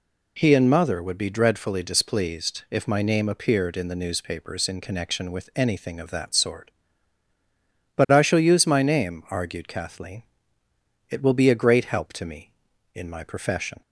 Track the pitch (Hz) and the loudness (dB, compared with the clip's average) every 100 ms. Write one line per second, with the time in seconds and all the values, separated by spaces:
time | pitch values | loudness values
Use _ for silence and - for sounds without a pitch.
0 | _ _ _ - 160 139 127 156 156 87 | _ _ _ 0 4 6 6 4 2 -2
1 | 87 92 101 104 117 104 - 95 85 90 | -6 -6 -6 2 2 2 -4 -6 -2 -4
2 | - 110 87 82 - - _ 107 - 104 | -2 -2 -2 -4 -8 -10 _ -6 -2 -2
3 | 104 107 107 98 - 107 90 85 90 90 | 0 0 -2 -2 0 2 0 -4 -6 -6
4 | 87 85 - 82 - 92 - 92 - 92 | -4 -6 -6 -10 -8 -6 -6 -6 -6 -6
5 | 85 - 92 90 - - 123 92 - 85 | -6 -6 -6 -8 -8 -2 0 -2 -8 -12
6 | 85 87 73 - 92 82 - _ _ _ | -8 -10 -4 -2 -2 -6 -18 _ _ _
7 | _ _ _ _ _ _ _ _ _ - | _ _ _ _ _ _ _ _ _ 0
8 | 175 143 151 170 165 175 - 139 135 151 | 6 6 6 4 4 4 4 2 2 0
9 | 90 82 - 98 87 - - 95 82 - | -2 -6 -8 -6 -6 -8 -10 -10 -10 -14
10 | 87 101 _ _ _ _ _ _ _ _ | -14 -16 _ _ _ _ _ _ _ _
11 | _ 127 135 131 135 117 120 120 - 95 | _ 0 2 6 4 6 4 4 2 -6
12 | 80 - 87 76 - _ _ _ _ 90 | -6 -10 -12 -12 -18 _ _ _ _ -14
13 | 87 85 76 - - 90 - - _ | -12 -12 -10 -6 -4 -4 -6 -14 _